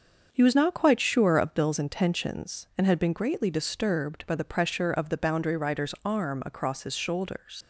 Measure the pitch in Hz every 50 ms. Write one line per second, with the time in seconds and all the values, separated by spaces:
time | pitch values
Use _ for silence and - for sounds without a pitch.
0 | _ _ _ _ _ _ _ - 247 254 233 277 294 359 - - - 311 247 -
1 | - - - 247 214 180 160 151 - - _ - 151 156 151 - 147 143 - -
2 | 190 170 175 - - - - - - - - - - _ _ - 190 190 180 160
3 | 175 170 165 - 202 262 339 - - 190 151 156 - - - - 220 214 180 160
4 | 143 147 156 - - - - 147 151 _ - - 170 - - - 180 170 - 170
5 | 156 151 165 160 - 160 156 160 160 160 165 160 151 147 147 151 147 143 - -
6 | _ 202 214 214 185 143 139 131 - - - - - 131 131 - - 135 - -
7 | - - 170 180 190 175 - - _ - - - -